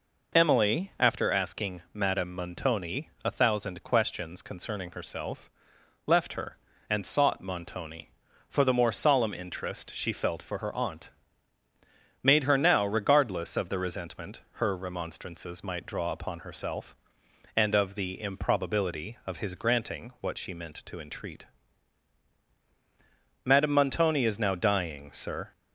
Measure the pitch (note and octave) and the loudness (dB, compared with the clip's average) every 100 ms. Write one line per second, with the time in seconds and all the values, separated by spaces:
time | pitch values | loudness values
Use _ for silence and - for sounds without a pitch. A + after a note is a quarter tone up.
0 | _ _ _ E3 E3+ B2+ G#2 C3 G3 - | _ _ _ 4 6 4 4 2 -4 2
1 | A#2+ - G#2+ G2 F#2 - G2+ F2+ - G#2 | 2 4 0 0 -2 -4 -6 -8 -12 -2
2 | G2 F#2+ F2+ F2+ F2+ F2 C3+ G#2+ E2+ G#2 | 0 0 -2 -4 -6 0 0 0 -2 -6
3 | - _ G#2 - A#2+ G#2+ G#2 F2+ - A#2 | -8 _ -6 2 2 4 -4 -8 2 2
4 | G#2+ - E2 F2 - F2 - G#2 F2+ F2+ | 2 -4 -8 -10 -10 -8 -6 -6 -6 -8
5 | - - D#2+ B2+ - _ _ _ _ _ | -8 -6 -6 -6 -12 _ _ _ _ _
6 | - E3+ - - - - _ _ _ G#2+ | 2 2 2 -8 -10 -12 _ _ _ -2
7 | G2 - C#3+ - F#2+ F2+ E2+ F2+ D#2+ E2 | 0 2 2 2 -6 -6 -6 -10 -10 -12
8 | - _ _ _ _ - C3 B2 A#2 - | -18 _ _ _ _ 2 4 6 4 4
9 | D#3 C3+ A2 F2 F2+ - F2+ G2 - - | 4 4 2 -2 -8 -6 -4 -4 -6 -4
10 | A#2 G#2 G2 E2 - G2+ G#2+ - A2+ D#2 | -4 0 -2 -2 -6 -4 -4 -2 -4 -6
11 | - _ _ _ _ _ _ _ _ _ | -16 _ _ _ _ _ _ _ _ _
12 | _ _ C3+ D3+ C3+ C#3 E3 C3+ G2+ G#2+ | _ _ 4 4 4 4 4 4 4 2
13 | G#2 D3 B2+ F2+ E2+ A2+ F#2 F#2+ F#2 F#2+ | 6 4 4 -2 -2 -2 -2 -2 -2 -4
14 | F2 - F2 - _ - A2 F#2 F#2 F2+ | -6 -10 -10 -12 _ -2 -2 0 -4 -6
15 | E2 - F2+ F2 F2+ F2 F#2+ F2 - G2 | -6 -6 -8 -8 -6 -6 -6 -6 -4 -2
16 | E2+ E2 - E2+ F2+ - F#2 E2+ - - | -2 -4 -6 -8 -6 -4 -4 -4 -8 -20
17 | _ _ _ _ - - G#2+ G#2 G2 G2 | _ _ _ _ -4 0 4 4 2 -2
18 | F#2 F#2+ G2+ F#2+ - G#2 F2+ G#2 F#2 D#2 | -4 -4 -6 -2 0 0 2 0 0 -4
19 | F2 - - F2 G2 F2+ A2+ A#2+ - D#2 | -10 -8 -10 -6 -6 -2 0 0 -2 -8
20 | G#2+ - F#2 - - E2+ E2 - - F2 | -10 -6 -6 -4 -8 -8 -10 -12 -10 -10
21 | D2+ - F#2 D#2+ - _ _ _ _ _ | -10 -10 -10 -12 -18 _ _ _ _ _
22 | _ _ _ _ _ _ _ _ _ _ | _ _ _ _ _ _ _ _ _ _
23 | _ _ _ _ B2+ C#3 D3 D3 C#3 - | _ _ _ _ 4 4 6 2 2 2
24 | E3 D#3 A#2 G#2 G#2 F#2 G#2 G2+ F2 D2 | 2 4 0 2 0 2 2 2 -2 -8
25 | D2 - - D#2+ G2 _ _ | -10 -6 -4 -4 -8 _ _